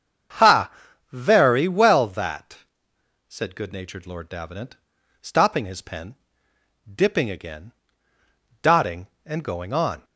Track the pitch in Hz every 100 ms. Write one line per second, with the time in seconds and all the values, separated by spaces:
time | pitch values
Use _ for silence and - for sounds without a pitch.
0 | _ _ _ - 220 131 98 _ _ _
1 | _ 127 127 214 135 120 180 180 226 160
2 | 110 95 87 73 _ - _ _ _ _
3 | _ _ _ - 101 - 101 95 90 95
4 | 90 87 80 87 82 90 127 - _ _
5 | _ _ - - 202 151 95 95 - 82
6 | 87 131 _ _ _ _ _ _ - 101
7 | 202 202 120 90 82 78 101 _ _ _
8 | _ _ _ _ _ _ 156 170 104 85
9 | 95 _ - 156 147 87 90 143 151 76
10 | _